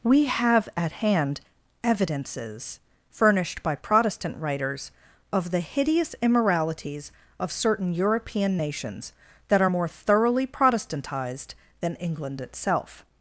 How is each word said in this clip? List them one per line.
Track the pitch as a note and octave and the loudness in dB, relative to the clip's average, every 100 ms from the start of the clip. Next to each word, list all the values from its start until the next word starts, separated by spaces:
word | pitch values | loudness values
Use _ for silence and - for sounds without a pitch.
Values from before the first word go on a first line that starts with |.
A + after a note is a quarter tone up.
We | A3+ C#4+ | 6 4
have | C#4+ - A#3+ A#3 - | 4 0 4 4 2
at | - E3 | -4 -4
hand | - G#3+ F#3+ C#3 C#3+ _ _ _ _ | 0 2 2 2 -4 _ _ _ _
evidences, | A#3 G#3 F#3 C#3+ C3+ C3+ A2+ G#2+ - - _ _ _ | -2 0 0 -2 -6 -10 -10 -12 -14 -16 _ _ _
furnished | - G#3+ G3+ F3 - | 4 4 4 0 -4
by | E3+ | -4
Protestant | D3+ - G#3+ A3+ - D#3+ - | -4 2 2 2 -2 -8 -6
writers, | D3+ C#3 C3+ C#3 - _ _ _ _ | -4 -2 -4 -6 -12 _ _ _ _
of | G3 F3 | -4 0
the | F3+ | -4
hideous | E3 C#4 C#4 D#4+ E4 - | -2 -2 2 2 0 -2
immoralities | A#3+ A#3+ A3 F3 D#3+ D#3+ D3 D3 - - _ _ | 2 4 4 2 0 -4 -8 -10 -12 -20 _ _
of | F3+ | -8
certain | - A3+ G3+ F3+ | -2 0 0 -2
European | E3+ G3 A3+ - G#3 G3 | 0 0 0 -2 -2 0
nations | F#3 D3+ C#3 A#2 G2 - _ - - _ | 0 -2 -6 -8 -10 -14 _ -20 -20 _
that | G3 | 2
are | F#3+ | 4
more | F3+ E3+ | 0 -4
thoroughly | - - G#3 A#3+ B3 C4 | -4 2 4 4 2 -2
Protestantized | - C4 A#3+ - C#3+ - C#3 B2+ C3 - - _ _ | 2 2 2 -4 -8 -6 -6 -6 -8 -12 -20 _ _
than | E3+ | -4
England | - F3 D#3 C#3 C3+ | -4 -6 -4 -6 -8
itself. | B2+ - - E3 - - _ _ | -10 -6 0 0 -2 -20 _ _